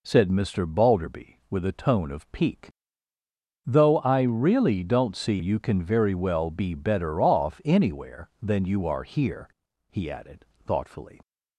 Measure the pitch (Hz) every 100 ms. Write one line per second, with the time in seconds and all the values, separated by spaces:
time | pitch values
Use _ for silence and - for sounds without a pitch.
0 | - 123 92 95 98 - 87 80 120 104
1 | 73 64 62 _ _ 95 92 - - 113
2 | 76 73 _ - 156 - - _ _ _
3 | _ _ _ _ _ _ - 139 151 156
4 | 127 135 127 113 147 262 202 95 90 120
5 | 127 - - 98 87 107 - 98 85 113
6 | 104 92 92 82 82 82 92 78 78 101
7 | 82 78 147 110 73 - 147 190 131 69
8 | 65 62 82 _ 101 101 92 101 85 69
9 | - 151 135 - - _ _ _ _ 107
10 | 78 71 - - _ _ - 87 - -
11 | - - - _ _